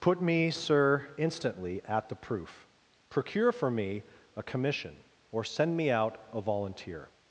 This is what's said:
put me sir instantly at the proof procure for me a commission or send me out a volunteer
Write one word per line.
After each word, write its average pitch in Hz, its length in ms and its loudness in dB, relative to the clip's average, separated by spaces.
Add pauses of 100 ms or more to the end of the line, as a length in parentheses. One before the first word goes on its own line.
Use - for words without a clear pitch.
put 175 180 4
me 165 300 4
sir 143 680 2
instantly 98 680 -2
at 110 240 -2
the - 60 -6
proof - 520 -8 (420)
procure 208 420 2
for 143 180 0
me 107 320 -2 (340)
a 107 60 -6
commission 127 560 -4 (340)
or 110 120 -2
send 165 340 0
me 156 140 2
out 110 280 2 (140)
a 110 80 -4
volunteer 98 720 -4 (180)